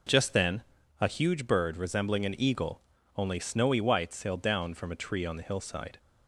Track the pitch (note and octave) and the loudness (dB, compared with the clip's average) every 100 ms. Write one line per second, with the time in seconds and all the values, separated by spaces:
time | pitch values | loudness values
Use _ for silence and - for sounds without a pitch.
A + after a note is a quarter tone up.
0 | - C3+ - G#2 F2+ G2+ - _ _ _ | 4 2 4 2 2 0 -8 _ _ _
1 | G2 - D#3+ E3 A#2+ G2+ E2+ E2 F2+ G#2 | -2 2 0 0 2 2 2 -2 -2 0
2 | G2+ G#2 G2 F#2+ C3 A#2+ E2 - _ _ | 0 0 0 0 0 2 -4 -6 _ _
3 | _ - F#2+ F2+ - A2+ B2+ B2 A2 G#2 | _ -4 -2 -2 -2 2 2 4 4 2
4 | E2+ - G#2 F2+ G#2+ G#2 E2+ E2 F2 E2+ | 0 -6 -4 -2 0 0 -2 -6 -8 -8
5 | - G2 F2 D#2+ - G2 - D#2+ - - | -4 -2 -2 -6 -4 -6 -4 -8 -10 -14
6 | _ _ | _ _